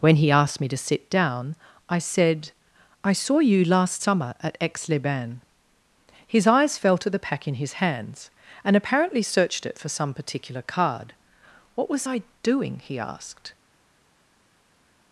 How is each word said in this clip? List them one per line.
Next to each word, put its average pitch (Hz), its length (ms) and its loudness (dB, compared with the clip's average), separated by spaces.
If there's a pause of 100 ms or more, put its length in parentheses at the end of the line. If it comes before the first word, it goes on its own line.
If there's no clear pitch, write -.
When 160 140 6
he 147 160 4
asked 143 280 4
me 139 80 -2
to 131 100 -6
sit - 340 -4
down 143 440 -2 (320)
I 175 120 -2
said: 165 540 0 (500)
"I 196 100 2
saw 269 240 0
you 208 260 4
last 180 400 2
summer 156 400 -2
at 156 200 -6
Aix - 260 -6
les 156 120 0
Bains." 127 420 -4 (840)
His 214 220 2
eyes 277 300 4
fell 185 220 4
to - 100 -4
the 190 100 -2
pack - 300 -6
in 139 60 -2
his 131 180 -6 (100)
hands 120 480 -6 (320)
and 202 140 6
apparently 277 460 2
searched - 420 0
it - 120 -8
for - 120 -10
some 143 240 -4
particular 131 480 -10
card. 127 540 -2 (600)
"What 254 140 -4
was 277 180 -2
I 254 200 -4 (180)
doing?" 240 400 -2
he 135 160 -10
asked. - 540 -12 (1600)